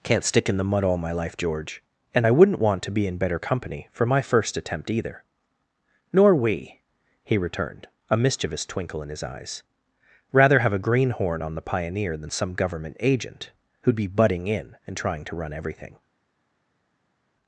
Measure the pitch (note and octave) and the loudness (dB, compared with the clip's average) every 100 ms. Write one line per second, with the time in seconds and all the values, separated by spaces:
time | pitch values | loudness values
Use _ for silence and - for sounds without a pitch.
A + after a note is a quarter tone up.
0 | - A2 - A#2 - G2 G2 G2+ F#2+ F2+ | 2 0 2 0 2 0 0 2 2 0
1 | E2 E2+ E2+ - E2+ D#2 D#2 - _ _ | -2 -4 -6 -4 -4 -4 -8 -14 _ _
2 | _ A#2+ A#2 C3+ G3 F#3 G#2+ F#2+ - G#2 | _ 2 4 8 6 6 2 0 -2 -2
3 | G2+ F2+ F#2 E2+ - B2+ F#2 D2 - - | -2 -2 -2 -2 -2 -4 -4 -10 -12 -2
4 | A#2 C3+ - A#2+ - - - E2 - A2+ | 0 0 2 2 2 -6 -6 -8 -2 -4
5 | - - _ _ _ _ _ _ _ _ | -4 -12 _ _ _ _ _ _ _ _
6 | _ F3+ G3+ E3 A2+ E2+ B1+ - _ _ | _ 6 6 6 2 -2 -6 -20 _ _
7 | _ _ - G#2+ F2 - C#2+ - - _ | _ _ -2 0 0 -4 -6 -8 -20 _
8 | _ A2+ C3 - E2 D#2 - - E2+ D#2 | _ 2 2 0 -4 -6 -6 -8 -6 -8
9 | D2 D2+ C2+ C2 C2 - _ _ _ _ | -8 -8 -10 -10 -14 -16 _ _ _ _
10 | _ _ _ C3 C3+ C#3 A#2 G2+ G2+ B2 | _ _ _ 4 6 6 2 0 0 2
11 | C3 A2+ F#2+ E2 D#2+ D#2+ - F#2 E2+ G2 | 0 0 -2 -2 -4 -8 -6 -4 -4 -4
12 | G2 D#2 D#2 - F#2+ F2+ F#2 E2+ D#2 - | -4 -6 -8 -6 -6 -2 -4 -4 -10 -2
13 | B2 C3 - - - _ _ _ - A2 | 0 0 -4 -14 -20 _ _ _ 0 0
14 | G2 G2+ A2 F2+ F#2 G#2 B1 A#2 - F#2+ | -2 2 2 2 -2 -4 -6 -18 -12 -6
15 | G2+ D#2+ C#2+ E2 D#2 D2+ E2 - - - | -4 -6 -8 -8 -8 -6 -8 -10 -18 -20
16 | _ _ _ _ _ _ _ _ _ _ | _ _ _ _ _ _ _ _ _ _
17 | _ _ _ _ | _ _ _ _